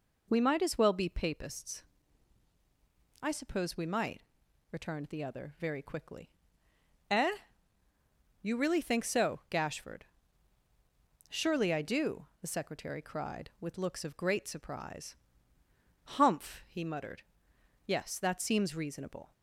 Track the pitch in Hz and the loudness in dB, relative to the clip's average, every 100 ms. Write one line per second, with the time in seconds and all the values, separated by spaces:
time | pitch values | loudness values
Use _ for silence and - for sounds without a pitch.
0 | _ _ _ 226 247 320 359 - 214 185 | _ _ _ 4 6 4 2 6 6 6
1 | 180 - 170 - - - - - - _ | 0 0 -2 -2 -8 -10 -10 -12 -14 _
2 | _ _ _ _ _ _ _ _ _ _ | _ _ _ _ _ _ _ _ _ _
3 | _ - 285 294 - 202 175 - 165 208 | _ -6 -4 -4 -4 -2 -2 -2 -2 0
4 | 175 - _ _ _ _ _ 165 - 151 | -2 -6 _ _ _ _ _ -10 -6 -6
5 | 143 156 139 127 139 - 165 143 - 156 | -6 -6 -6 -8 -12 -6 -4 -4 -6 -8
6 | - - - _ _ _ _ _ _ _ | -8 -16 -16 _ _ _ _ _ _ _
7 | _ 208 311 415 - _ _ _ _ _ | _ 4 4 0 -10 _ _ _ _ _
8 | _ _ _ _ 202 233 294 339 - 233 | _ _ _ _ -2 2 4 2 2 0
9 | - 254 185 - _ 170 156 - - - | 2 4 4 0 _ 0 0 -2 -10 -14
10 | - _ _ _ _ _ _ _ _ _ | -16 _ _ _ _ _ _ _ _ _
11 | _ _ - - 320 302 190 156 151 262 | _ _ -10 0 2 4 4 2 2 2
12 | 262 - - _ 170 175 - 156 - 143 | 2 -2 -10 _ -6 -4 -6 -8 -6 -8
13 | - 156 - - 160 _ 170 190 185 - | -6 -6 -4 -6 -12 _ -8 -4 -4 -4
14 | 156 - 175 208 - 160 - 143 - - | -8 -2 0 0 -2 -12 -10 -10 -10 -12
15 | - - _ _ _ _ _ _ _ _ | -14 -18 _ _ _ _ _ _ _ _
16 | - - 277 156 - - - 175 165 147 | -10 6 6 6 -6 -16 -12 -6 -4 -4
17 | - - _ _ _ _ _ _ - 180 | -8 -12 _ _ _ _ _ _ -2 -2
18 | - - 185 180 - 214 190 160 151 143 | 0 -2 0 0 2 4 4 0 -4 -6
19 | 135 - - _ | -10 -12 -16 _